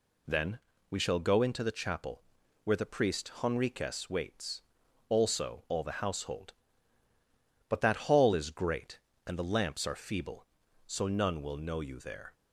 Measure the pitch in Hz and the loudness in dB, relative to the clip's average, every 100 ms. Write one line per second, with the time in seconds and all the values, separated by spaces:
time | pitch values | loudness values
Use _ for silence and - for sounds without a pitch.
0 | _ _ - 78 82 117 _ _ _ 95 | _ _ -2 0 0 -6 _ _ _ -2
1 | - 90 85 101 123 - 113 - - 82 | 0 2 4 4 4 0 -4 -4 -4 -4
2 | - 62 _ _ _ _ - 104 104 - | -6 -10 _ _ _ _ 0 2 0 2
3 | 104 - - - 120 120 127 - 67 - | 2 2 -6 -2 0 2 0 -2 -6 -6
4 | - 92 71 - - - _ _ _ _ | -4 -4 -4 -10 -10 -10 _ _ _ _
5 | _ 113 110 - 64 58 _ 85 78 - | _ 4 4 2 -4 -8 _ -4 -2 -2
6 | 101 - - - - _ _ _ _ _ | -2 -2 -6 -8 -10 _ _ _ _ _
7 | _ _ _ _ _ _ _ 107 113 107 | _ _ _ _ _ _ _ 2 4 2
8 | - 147 127 90 76 - 87 73 - - | 4 6 8 4 0 -2 -2 -2 -6 -20
9 | _ _ - 87 87 110 87 69 - 73 | _ _ -8 -4 0 0 0 -4 -4 -6
10 | - 95 71 - _ _ _ _ - - | -4 -4 -4 -12 _ _ _ _ -12 -2
11 | 98 101 98 80 71 71 80 80 71 64 | 0 2 2 0 -4 -4 -4 -4 -4 -8
12 | 65 53 - _ _ | -10 -12 -14 _ _